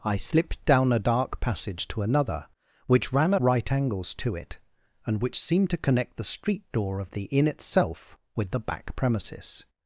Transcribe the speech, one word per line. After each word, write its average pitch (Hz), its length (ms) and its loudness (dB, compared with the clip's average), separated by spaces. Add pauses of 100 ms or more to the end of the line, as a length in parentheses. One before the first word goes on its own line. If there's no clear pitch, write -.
I 104 120 0
slipped - 500 0
down 131 260 4
a 117 80 2
dark 120 400 0
passage - 500 -2
to - 120 -4
another 107 460 0 (400)
which - 260 2
ran 160 280 4
right 123 320 2
angles 127 420 -2
to 104 220 -2
it, - 220 -12 (460)
and 107 160 0
which 127 200 0
seemed 185 300 2
to 170 60 0
connect 127 400 0
the 104 80 -6
street - 460 -2
door 98 300 -2
of 95 100 -8
the 101 140 -6
inn 143 240 2
itself - 680 -2 (200)
with 104 160 -2
the 117 80 -2
back - 360 -8
premises. - 680 -4 (220)